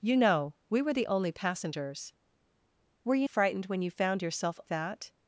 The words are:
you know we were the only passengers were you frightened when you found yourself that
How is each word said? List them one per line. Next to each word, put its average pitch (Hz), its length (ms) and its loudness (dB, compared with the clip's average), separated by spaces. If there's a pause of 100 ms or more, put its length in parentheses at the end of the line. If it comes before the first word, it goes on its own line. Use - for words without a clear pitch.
you 240 140 2
know 165 380 4 (120)
we 233 140 2
were 294 120 0
the 254 140 0
only 190 240 0
passengers 156 800 -6 (920)
were 262 140 4
you 269 100 2
frightened 190 380 0
when 190 160 -2
you 180 80 -2
found 190 320 0
yourself 170 460 -4
that 165 460 -6 (160)